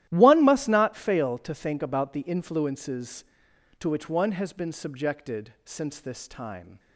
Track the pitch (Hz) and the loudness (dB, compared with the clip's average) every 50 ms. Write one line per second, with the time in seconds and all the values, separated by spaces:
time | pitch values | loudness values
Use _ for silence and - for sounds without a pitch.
0 | _ _ 170 175 226 262 302 330 302 269 277 262 - 226 220 214 214 - - - | _ _ 4 8 8 8 10 8 8 6 6 4 2 2 4 4 4 2 0 -4
1 | - - 196 170 143 127 120 123 - - 151 - - 160 151 143 160 131 135 135 | -2 0 2 2 2 0 -2 -6 -8 -10 -10 -8 -6 -6 -4 -4 -4 -4 -2 -2
2 | 139 135 - 147 135 175 175 180 165 - 160 160 151 143 139 - - 147 131 123 | -4 -4 -6 -10 -6 -4 -6 -6 -6 -4 -2 -2 -2 -2 -4 -6 -8 -8 -8 -8
3 | 120 - - - - _ _ _ _ _ _ _ _ _ _ _ - 170 151 151 | -8 -12 -16 -20 -20 _ _ _ _ _ _ _ _ _ _ _ -4 -2 -2 -2
4 | - - 160 165 190 220 196 170 202 175 - - 175 165 156 - - 156 135 127 | -4 -4 -2 0 0 0 -2 -4 -6 -8 -6 -8 -8 -8 -8 -10 -10 -12 -8 -4
5 | 147 147 143 147 _ 131 117 107 107 117 _ _ _ - - - 160 147 - - | -4 -4 -4 -6 _ -8 -8 -8 -10 -12 _ _ _ -18 -10 -8 -8 -8 -8 -10
6 | _ 131 120 - - - - - 123 110 98 90 85 92 95 98 _ _ _ | _ -12 -12 -12 -16 -18 -14 -12 -12 -12 -12 -14 -16 -18 -20 -20 _ _ _